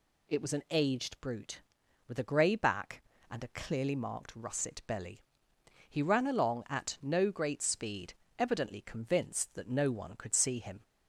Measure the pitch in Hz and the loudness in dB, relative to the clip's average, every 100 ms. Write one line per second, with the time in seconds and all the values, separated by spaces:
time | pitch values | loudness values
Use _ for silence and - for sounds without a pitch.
0 | _ _ _ 147 147 143 - 160 143 127 | _ _ _ -2 0 -4 0 2 2 2
1 | - - 135 117 - - _ _ _ _ | -4 -8 -6 -6 -8 -14 _ _ _ _
2 | - 123 123 147 165 220 123 98 - - | -8 -6 2 6 6 6 4 2 -6 -14
3 | _ _ _ 117 127 - - 139 139 139 | _ _ _ -10 -8 -10 -2 0 0 0
4 | 113 110 - 117 113 - 131 - - 107 | -2 -6 -10 -10 -6 -4 -4 -6 -6 -6
5 | 90 98 _ _ _ _ - - - 151 | -6 -14 _ _ _ _ -20 -20 -6 -2
6 | 147 214 262 247 120 120 - 139 - - | 2 2 4 4 2 2 -4 -4 -4 -6
7 | 139 170 202 185 151 143 - - 113 101 | 0 2 2 2 -2 0 -2 -2 -4 -6
8 | 87 - _ - 247 202 139 101 - 113 | -10 -14 _ -4 0 0 -2 -6 -10 -10
9 | 113 175 113 - - - 98 127 143 110 | 0 0 2 -4 -4 -6 -2 2 2 0
10 | 85 87 110 - 135 123 - 98 _ _ | -6 -10 0 4 4 0 -8 -12 _ _